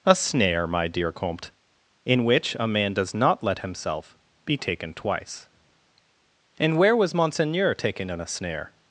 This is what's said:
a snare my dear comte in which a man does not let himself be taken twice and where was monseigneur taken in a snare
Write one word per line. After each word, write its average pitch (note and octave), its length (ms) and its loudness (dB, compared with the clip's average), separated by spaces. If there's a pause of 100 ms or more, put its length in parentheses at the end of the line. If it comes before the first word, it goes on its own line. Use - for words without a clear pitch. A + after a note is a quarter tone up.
a F#3+ 100 8
snare F2 520 2
my E2+ 200 0
dear E2+ 240 0
comte E2+ 400 -6 (540)
in B2 200 2
which A#2+ 340 2
a A2+ 80 0
man G#2 260 0
does F#2+ 200 -2
not C3 300 2
let G2+ 160 -2
himself F2 580 -8 (280)
be D3 120 -2
taken E2+ 360 -6
twice - 540 -6 (1080)
and D#3 200 2
where G3+ 180 6
was F#3+ 180 2
monseigneur E3 600 0
taken G2 360 -4
in F2 100 -4
a E2 80 -8
snare D#2+ 460 -8 (160)